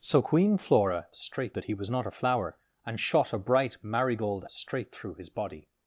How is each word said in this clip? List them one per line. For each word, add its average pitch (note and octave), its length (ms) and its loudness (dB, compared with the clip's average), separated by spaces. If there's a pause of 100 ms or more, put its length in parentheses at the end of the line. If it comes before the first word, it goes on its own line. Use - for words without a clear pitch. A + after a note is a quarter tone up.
So - 200 4
Queen F#3+ 340 4
Flora G2 540 2
straight - 440 -8
that F#2 140 -6
he G#2+ 100 -4
was G2 160 -4
not B2 160 -2
a G2+ 60 -4
flower, A#2+ 460 -2 (280)
and A2+ 140 -6
shot - 340 2
a A2 60 -4
bright B2+ 420 2
Marigold A2 640 -2
straight - 440 -6
through F#2+ 240 -10
his F2 160 -14
body. F2 360 -8 (200)